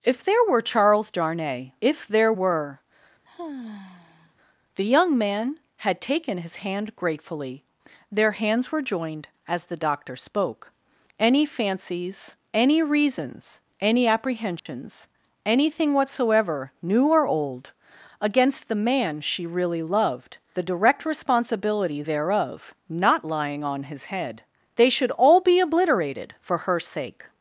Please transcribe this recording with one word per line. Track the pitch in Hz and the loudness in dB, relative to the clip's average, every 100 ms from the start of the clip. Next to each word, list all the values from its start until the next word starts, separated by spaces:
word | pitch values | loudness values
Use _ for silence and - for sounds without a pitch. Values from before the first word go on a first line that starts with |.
If | - 254 | 0 -2
there | - 440 453 | 0 2 4
were | 240 | 2
Charles | 226 233 208 208 208 | 0 4 4 4 0
Darnay, | 180 160 165 151 127 135 _ | -4 -2 -2 -4 -6 -8 _
if | 247 302 - | 0 0 0
there | 214 226 | 2 4
were" | 214 185 165 147 139 _ _ _ _ _ - 330 269 226 208 190 180 170 _ _ _ _ _ _ - | 2 0 0 -2 -10 _ _ _ _ _ -14 -12 -12 -12 -14 -18 -20 -20 _ _ _ _ _ _ -6
The | 202 | 2
young | 269 359 262 | 4 4 2
man | 208 202 240 320 _ _ | 0 -2 -4 -8 _ _
had | 214 180 | -2 -2
taken | - 302 - 180 | -2 -4 -2 -8
his | 165 - | -8 -10
hand | 196 196 214 - | -8 -6 -8 -4
gratefully; | 175 151 - 156 135 131 _ _ - - _ | -4 -4 -8 -8 -8 -10 _ _ -20 -20 _
their | 208 214 | 0 0
hands | 202 214 226 247 | 0 -2 -2 -2
were | 311 | -4
joined | 269 180 160 156 - _ - | -4 -4 -6 -10 -14 _ -6
as | 170 - | -6 -6
the | 165 | -4
Doctor | 156 143 - 127 | -2 -2 -6 -14
spoke:" | - 208 170 110 - _ _ _ _ - | -6 -4 -4 -6 -20 _ _ _ _ -2
any | 220 269 294 | 2 2 2
fancies, | - 208 190 - 175 175 202 - _ _ | -2 -2 -4 -6 -6 -6 -10 -20 _ _
any | 208 262 311 | 2 4 4
reasons, | 302 294 294 240 139 - - - _ _ | 2 2 2 -2 -8 -10 -20 -20 _ _
any | 208 240 233 | 0 2 2
apprehensions, | 220 262 220 220 170 - 131 - - - _ _ _ 202 | 2 -2 -4 -6 -6 -10 -12 -12 -18 -20 _ _ _ 0
anything | 247 302 - 302 | 2 2 0 2
whatsoever, | 277 269 - 233 220 196 147 131 _ | 2 0 0 2 2 2 -4 -8 _
new | 170 214 285 | 0 2 4
or | 320 196 | 4 2
old, | 156 143 127 - _ _ - - _ | 0 -2 -6 -14 _ _ -20 -20 _
against | 214 226 254 269 - | 0 2 2 0 -6
the | 214 | -2
man | 220 269 190 151 | 0 0 -2 -4
she | - - 170 | -6 -6 -4
really | 175 175 170 | -2 -2 -2
loved | 160 202 190 127 - - _ | -2 0 0 -2 -12 -20 _
the | - | -6
direct | 170 175 220 277 | -4 4 4 4
responsibility | 320 311 - 240 233 214 214 214 180 147 | -4 -6 0 0 0 -2 -2 0 -2 -4
thereof | 147 151 156 208 139 - - _ _ | -4 -2 0 0 -2 -6 -16 _ _
not | 165 196 311 | 0 2 0
lying | 156 156 147 147 | -2 -4 -4 -4
on | 147 139 | -6 -6
his | 135 143 | -8 -12
head | - 190 139 113 _ _ _ | -10 -8 -8 -10 _ _ _
they | - 254 | 2 4
should | - 254 | 4 -2
all | - 262 359 | 4 6 6
be | 370 359 | 6 2
obliterated | 349 320 359 226 147 123 98 - | 2 2 2 2 0 -6 -12 -16
for | - 170 | -4 -4
her | - 175 | 0 -2
sake. | - 165 123 - - _ | -2 -8 -8 -12 -20 _